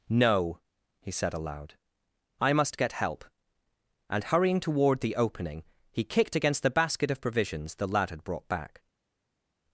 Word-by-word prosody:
"No," 100 -8 +4 0.4
he - - -10
said - - -2
aloud, 75 -2 -8 0.6
"I 130 +4 +4
must 150 -1 +2
get - - +1
help;" - - -3 0.9
and, 105 +1 -1
hurrying 185 - +3
toward 140 -6 +3
the 115 -3 -2
opening, 85 -9 -2 0.3
he 115 - -2
kicked 225 - +1
against 150 -2 +2
the 135 - +4
basket 145 -1 +2
of 135 -1 -4
provisions 105 - -2
the 100 - -3
lad 100 -1 +1
had 80 -2 -12
brought - - -7
back. - - -6
115 Hz, 155 wpm, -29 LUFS, 90-145 Hz, 0.9 s, No